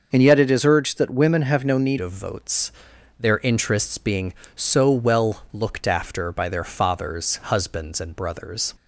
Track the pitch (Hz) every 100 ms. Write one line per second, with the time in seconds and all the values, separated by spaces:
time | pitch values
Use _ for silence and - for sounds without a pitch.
0 | _ 131 131 143 135 127 147 151 135 -
1 | 147 127 156 165 131 143 135 131 135 135
2 | 92 95 92 101 - - - - - -
3 | - _ 113 107 127 113 - 104 - -
4 | 110 98 92 - - - - 143 135 131
5 | 117 113 113 101 - 104 107 - 101 85
6 | - - 85 87 87 90 85 - 92 90
7 | 87 85 - - - 107 - - 78 80
8 | 85 82 87 85 - 104 - -